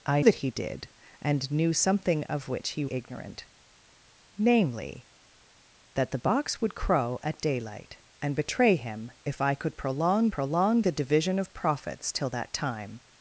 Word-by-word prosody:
I 145 +1 +3
that - - +8
he 135 - -3
did, - - -7 0.3
and 145 -2 0
knew 165 +2 +2
something 180 -2 +3
of 140 -3 -5
which 125 - -3
he 150 - -3
ignorant; 130 -2 -9 0.9
namely, 210 - +2 0.9
that 130 -1 0
the 135 - -2
box 265 - 0
would 220 -4 -1
crow 125 -9 +1
at 155 +1 -4
daylight 120 -9 -4 0.2
and 145 -1 -2
betray 200 - +4
him 115 -3 -9
if 145 -1 -5
I 140 0 +3
could 160 +3 -5
prolong 175 +12 +2
prolong 180 +10 +2
the 185 -4 +2
division 155 +6 +1
of 195 -1 -3
profits 150 -5 -2
till 135 -3 -2
that 120 -1 -6
time. 110 -4 -5
145 Hz, 155 wpm, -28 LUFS, 130-185 Hz, 0.9 s, that